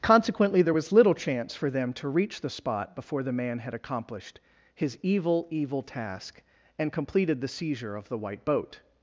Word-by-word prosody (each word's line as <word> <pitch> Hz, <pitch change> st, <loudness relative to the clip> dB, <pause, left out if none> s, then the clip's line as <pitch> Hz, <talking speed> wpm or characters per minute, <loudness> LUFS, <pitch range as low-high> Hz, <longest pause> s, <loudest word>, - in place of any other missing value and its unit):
Consequently 220 Hz, -4 st, +6 dB
there 165 Hz, -1 st, +3 dB
was 160 Hz, +3 st, 0 dB
little 210 Hz, -6 st, +9 dB
chance 140 Hz, -8 st, -3 dB
for 145 Hz, -, -1 dB
them 130 Hz, -2 st, -1 dB
to 140 Hz, -, -6 dB
reach 175 Hz, +8 st, 0 dB
the -, -, -4 dB
spot -, -, -5 dB
before 145 Hz, -3 st, -5 dB
the 135 Hz, -1 st, -3 dB
man 125 Hz, -1 st, -2 dB
had 120 Hz, 0 st, -8 dB
accomplished 115 Hz, 0 st, -8 dB, 0.3 s
his 135 Hz, -7 st, -3 dB
evil 170 Hz, -3 st, +2 dB
evil 145 Hz, -3 st, -2 dB
task, 110 Hz, -7 st, -9 dB, 0.4 s
and 150 Hz, -1 st, -1 dB
completed 160 Hz, -2 st, 0 dB
the 135 Hz, -, -3 dB
seizure 125 Hz, -11 st, -5 dB
of 105 Hz, 0 st, -12 dB
the 120 Hz, -, -5 dB
white 100 Hz, -2 st, -8 dB
boat. -, -, -1 dB
145 Hz, 185 wpm, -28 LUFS, 125-170 Hz, 0.4 s, little